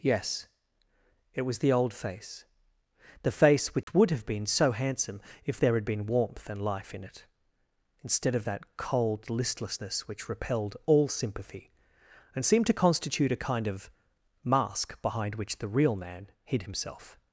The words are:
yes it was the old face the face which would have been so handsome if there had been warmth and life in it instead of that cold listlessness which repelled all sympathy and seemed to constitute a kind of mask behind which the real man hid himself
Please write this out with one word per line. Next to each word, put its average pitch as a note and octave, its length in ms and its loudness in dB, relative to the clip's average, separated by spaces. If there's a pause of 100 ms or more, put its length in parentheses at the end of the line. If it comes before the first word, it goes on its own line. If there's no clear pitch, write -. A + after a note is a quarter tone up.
yes - 460 0 (840)
it C3 120 -4
was B2+ 160 -2
the C#3+ 120 4
old B2 220 4
face - 520 -10 (760)
the - 80 2
face - 440 6
which - 180 -4
would G3 160 6
have C3+ 160 -2
been G#2+ 220 -4
so C#3 240 4
handsome A#2 500 -4 (240)
if - 140 -4
there A#2+ 160 4
had A2 100 0
been G#2 220 -2
warmth A#2 420 -2
and G#2 100 -8
life G2+ 320 -4
in G2 120 -12
it - 240 -18 (760)
instead - 320 0
of A2 120 0
that - 320 -6
cold A2+ 520 0
listlessness A#2 800 -4
which - 200 -10
repelled G#2+ 480 -2 (120)
all D3+ 200 6
sympathy - 600 -8 (680)
and C3+ 80 -4
seemed A3 220 4
to G#3+ 80 4
constitute D#3 580 2
a - 160 -2
kind A#2 200 0
of F#2+ 240 -6 (520)
mask A#2+ 600 0
behind G#2 320 -2
which G#2+ 240 -6
the A2 80 -6
real A#2+ 280 2
man F2+ 360 -12 (140)
hid A#2 180 -2
himself - 580 -10 (140)